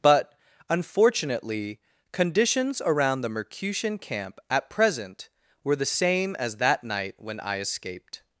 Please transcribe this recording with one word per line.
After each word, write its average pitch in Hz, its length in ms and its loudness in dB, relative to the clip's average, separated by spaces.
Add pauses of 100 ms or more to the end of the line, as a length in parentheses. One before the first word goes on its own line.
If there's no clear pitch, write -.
But, 147 320 6 (360)
unfortunately, 143 1080 0 (320)
conditions 226 760 0
around 139 360 2
the 120 80 -2
Mercutian 196 680 -6
camp 101 420 -8 (100)
at 135 200 -2
present 127 600 -2 (340)
were 139 120 2
the 139 100 -2
same 185 520 0
as 110 200 -4
that 127 260 2
night 101 340 -6
when 110 220 -10
I 98 200 -6
escaped. - 640 -8 (160)